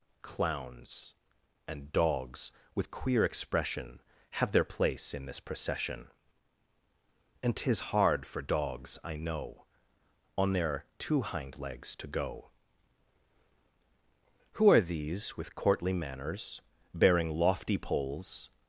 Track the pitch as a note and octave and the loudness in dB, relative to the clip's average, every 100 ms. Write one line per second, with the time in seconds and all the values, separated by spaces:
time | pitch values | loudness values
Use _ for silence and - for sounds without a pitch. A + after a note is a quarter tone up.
0 | _ _ - - F2 D2 B1+ B1 B1 - | _ _ -12 -2 -2 -2 -8 -12 -10 -10
1 | - _ _ _ _ _ - D2 C#2+ E2+ | -10 _ _ _ _ _ -10 -10 -2 2
2 | E2 C#2 B1+ - - _ _ - - - | 2 2 -4 -8 -8 _ _ -4 -4 -4
3 | C3 B2 F2+ - - F2 D#2 - B1 B1+ | 0 4 2 0 0 -2 0 -6 -10 -16
4 | _ _ _ - A#2 G2 E2 - F2 C2 | _ _ _ -2 2 2 2 0 0 0
5 | - C#2+ C2+ - - D2+ - C#2+ - A#1+ | -4 -4 -6 -8 -6 -4 -4 -4 -6 -8
6 | A1+ _ _ _ _ _ _ _ _ _ | -14 _ _ _ _ _ _ _ _ _
7 | _ _ _ _ A#2+ G#2+ C3 A2+ - G#2 | _ _ _ _ 0 0 2 0 2 4
8 | F#2+ C#2+ C#2 D#2+ C#2 D#2+ C#2+ B1+ C2 - | 4 4 -2 -8 -2 0 0 -4 -6 -8
9 | E2 D#2 D#2+ D#2 B1 G#1+ _ _ _ _ | -6 -4 -4 -4 -6 -12 _ _ _ _
10 | _ _ _ - G2 F#2+ E2 C#2+ - _ | _ _ _ 0 2 4 2 -2 -8 _
11 | - D3+ G#2+ F2 C2+ C2+ C2+ B1+ - - | 0 0 0 -6 -6 -8 -8 -8 -10 -10
12 | D2+ D2 C2+ A#1 - _ _ _ _ _ | -6 -4 -4 -6 -14 _ _ _ _ _
13 | _ _ _ _ _ _ _ _ _ _ | _ _ _ _ _ _ _ _ _ _
14 | _ _ _ _ _ - G#3+ C#3+ E2+ E2 | _ _ _ _ _ 6 8 8 6 -2
15 | D2+ F#2+ - - D#2+ - G2+ G2 F2+ F#2 | -2 -2 -2 -4 -8 0 2 2 2 0
16 | D2 C2+ C#2+ G2 - - _ _ _ E2+ | -2 -4 -6 -6 -8 -12 _ _ _ 4
17 | F#2+ F2 E2 D#2 F2 G2 - F#2+ - D#2 | 6 6 2 2 2 2 -2 -2 0 -2
18 | C2+ D2 F#2+ - - _ | 0 -2 -2 -2 -6 _